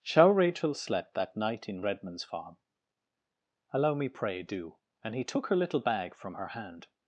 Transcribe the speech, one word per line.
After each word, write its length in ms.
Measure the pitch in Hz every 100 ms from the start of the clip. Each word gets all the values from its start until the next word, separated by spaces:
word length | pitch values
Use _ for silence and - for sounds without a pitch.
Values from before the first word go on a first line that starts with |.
Shall 260 | - 156 175
RACHEL 440 | 202 175 170 156
SLEPT 420 | 143 - 95 -
THAT 200 | - 95
NIGHT 320 | - 107 117 -
IN 160 | 92
REDMAN'S 420 | 101 101 95 85
FARM. 340 | - 85 80 85 _ _ _ _ _ _ _ _ _ _ _
'Allow 220 | 135 151
me 140 | 143 135
pray 340 | - 110 92
do,' 340 | 87 95 82 - _ _
and 120 | 110
he 80 | 113
took 240 | 127 277 -
her 80 |
little 240 | 185 175 143
bag 340 | 120 107 90
from 220 | - 95
her 140 | 87 92
hand. 380 | 117 101 85 - _